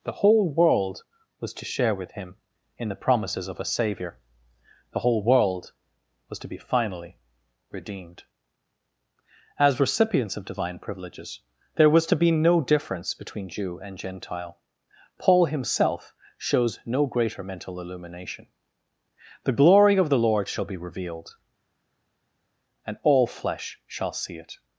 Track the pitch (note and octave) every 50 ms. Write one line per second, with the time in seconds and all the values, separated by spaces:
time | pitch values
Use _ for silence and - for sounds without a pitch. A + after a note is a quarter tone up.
0 | _ - - - - G3+ A3 A3 G3+ E3 C#3+ D#3 F3 E3 C3 G#2 F#2+ F#2+ F#2 -
1 | _ _ _ _ _ _ _ _ A#2+ G#2+ - - A#2 - - - B2+ A2+ G#2 F#2+
2 | F#2 - - G2+ F#2+ F2+ F#2 _ _ _ _ _ _ _ _ - A#2+ G#2+ G2 -
3 | - - B2+ A2+ G#2+ - - G2+ F2+ F#2 F#2 - - - - - A#2 G#2+ G2+ -
4 | F#2 F2 - _ _ _ _ _ _ _ _ _ _ _ _ _ _ _ _ -
5 | - B2 A#2+ A2 G2+ A2+ C3 B2+ A2 F#2+ F#2 F2+ - - _ _ _ _ _ _
6 | _ _ _ _ _ _ G#2+ - - G2+ G2+ F2+ - _ - B2 A#2 G#2 F#2+ F2
7 | E2+ E2 - _ _ _ _ _ _ _ _ _ _ _ - F#2+ E2+ A2 G2+ F#2+
8 | F2+ E2+ E2+ - - _ _ _ _ _ _ _ _ _ _ _ _ _ _ _
9 | _ _ _ _ _ _ _ _ _ _ _ - C#3+ C#3+ C3+ - C#3 - - -
10 | A3+ G#3+ - C#3+ A2+ G2 - G#2+ F#2 - G2 G2 F2+ F2+ F2+ F2+ - - G2 F#2+
11 | F#2 F2 - - F2 - - - _ _ _ _ _ _ _ - D#3 D3+ D3+ E3
12 | D#3+ - - C#3+ E3+ E3+ E3 D#3 D#3 E3+ F3 E3+ D3 - D3 D3 - - F#2+ F2
13 | F2+ - - _ G2+ - - G#2+ G2 F2+ - G#2+ G2+ F#2 F2 E2 F#2+ G2+ F#2+ F2+
14 | - F#2+ F#2 F2+ - - F2+ F2 F2 E2+ E2+ _ _ _ _ _ _ _ _ _
15 | _ _ _ _ - - F#3 F3+ F3 C#3 D3+ C#3+ C3 - - - F#3 - E2+ -
16 | - - _ _ _ - _ _ - - - B2+ A#2+ A#2 - - _ A#2 A#2 C#3
17 | D3 C3 - B2 A#2 A2 - - F#2+ F#2+ F#2+ F2 - - F2+ F2+ F2+ F2+ F#2 F2+
18 | F2+ E2+ F2 F2+ F#2 - - - - _ _ _ _ _ _ _ _ _ _ _
19 | _ _ _ _ - - - _ _ C3+ A#2+ A2 C#3 E3+ F#3+ G3+ G3+ G3+ G3+ F#3+
20 | F3+ D3 C#3 B2 A#2 A2+ A2 G#2 G2+ - - - G2 F2 F#2+ E2+ F2 F2 E2 G2
21 | F#2 F2 E2+ E2 D#2+ - - _ _ _ _ _ _ _ _ _ _ _ _ _
22 | _ _ _ _ _ _ _ _ _ _ _ _ _ _ _ _ _ A2+ G#2+ -
23 | - D#3 C#3 C3 B2+ - - - - G2 E2 - - - - _ _ _ - -
24 | G2 F#2 - - - - F2+ D#2+ D#2+ - - _ _ _ _